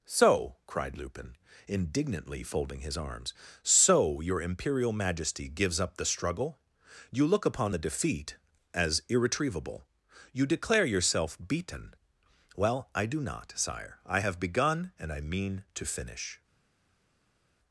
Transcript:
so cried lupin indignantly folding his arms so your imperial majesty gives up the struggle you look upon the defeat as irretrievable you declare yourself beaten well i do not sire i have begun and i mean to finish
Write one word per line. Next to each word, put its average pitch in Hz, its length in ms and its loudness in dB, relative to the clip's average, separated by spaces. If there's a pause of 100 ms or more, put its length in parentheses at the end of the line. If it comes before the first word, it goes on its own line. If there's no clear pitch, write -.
so 71 500 4 (100)
cried 69 320 -6
lupin 65 380 -12 (320)
indignantly 90 760 -2
folding 69 380 -4
his 71 180 -6
arms 64 380 -8 (260)
so 92 580 6
your 85 220 0
imperial 120 500 0
majesty 87 560 -2
gives 85 320 0
up 90 180 -2
the 76 80 -4
struggle 107 520 -2 (540)
you 139 160 2
look 202 180 2
upon 110 280 2
the 90 60 0
defeat 80 600 -2 (360)
as 82 360 2
irretrievable 120 760 0 (460)
you 135 140 2
declare 185 400 2
yourself 90 600 2
beaten 71 500 -6 (600)
well 127 400 0
i 101 100 2
do 143 140 -2
not 60 380 -8
sire 57 480 -6
i 98 160 0
have 98 240 0
begun 151 580 0
and 80 140 -6
i 71 80 -6
mean 95 440 -4 (100)
to - 100 -8
finish - 560 -8 (1300)